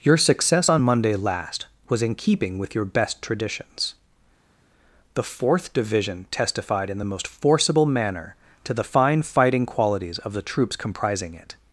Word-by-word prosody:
Your 150 +3 +7
success 165 +2 +5
on 160 -4 +5
Monday 120 -4 +3
last 95 -4 -4 0.2
was 120 -1 0
in 115 0 0
keeping 115 - -1
with 95 - -7
your 110 -2 -1
best 95 - -1
traditions. - - -4 1.2
The - - -2
fourth. - - -1
Division 100 -4 -1
testified 100 -2 -2
in 100 - -6
the 105 - -6
most 95 -3 -5
forcible 155 +1 +4
manner 105 - -2 0.3
to - - -4
the - - -1
fine 140 +4 +3
fighting 130 -4 +3
qualities 100 -7 -1
of 110 -2 -9
the 100 - -4
troops - - -1
comprising 95 -5 -4
it. - - -17
110 Hz, 160 wpm, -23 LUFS, 95-140 Hz, 1.2 s, Your